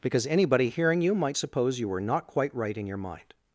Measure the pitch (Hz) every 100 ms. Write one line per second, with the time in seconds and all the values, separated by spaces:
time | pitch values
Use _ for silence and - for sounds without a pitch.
0 | 123 131 120 160 - 127 123 165 165 170
1 | 170 208 143 143 143 143 127 123 107 92
2 | 101 143 - 143 139 127 107 107 101 98
3 | 95 82 - - _